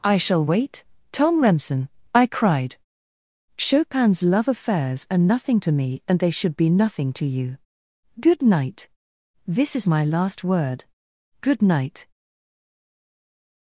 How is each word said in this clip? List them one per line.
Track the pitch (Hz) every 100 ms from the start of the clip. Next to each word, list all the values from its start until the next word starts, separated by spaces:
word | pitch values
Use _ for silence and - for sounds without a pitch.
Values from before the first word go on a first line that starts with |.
"I | 202 196
shall | - 175
wait, | 147 180 277 - _ - _
Tom | - 302 330
Remsen," | 240 160 - 135 135 - -
I | 240 247
cried. | - 214 143 127 - _ _ _ _ _ _ _ -
"Chopin's | - 277 320 262 233 185
love | 180 196 226
affairs | 247 - 185 131 131 -
are | 185
nothing | 180 247 - 226
to | 170
me | 147 131 131 -
and | 180
they | 180
should | - 180 147
be | 165
nothing | 185 214 - 135
to | 131 143
you. | 131 127 131 _ _ _ _ _ -
Good | 311 349
night. | 254 170 131 - - _ _ _ _ _ -
This | 175 294
is | 254 185
my | 156
last | 151 165 190 -
word. | 180 185 139 127 - _ _ _ _ _
Good | 262 285
night." | 196 151 131 - - _ _ _ _ _ _ _ _ _ _ _ _ _ _ _ _